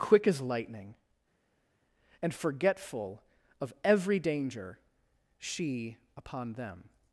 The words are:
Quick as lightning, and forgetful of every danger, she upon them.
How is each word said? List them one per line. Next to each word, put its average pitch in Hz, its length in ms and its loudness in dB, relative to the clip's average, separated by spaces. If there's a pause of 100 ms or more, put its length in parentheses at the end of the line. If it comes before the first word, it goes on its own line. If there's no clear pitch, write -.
Quick 208 240 8
as 165 160 2
lightning, 113 540 -4 (1300)
and 170 140 -2
forgetful 139 880 -2 (380)
of 131 120 -6 (120)
every 196 340 6
danger, 131 580 -2 (640)
she 120 560 -6 (220)
upon 123 360 -10
them. 107 360 -12 (240)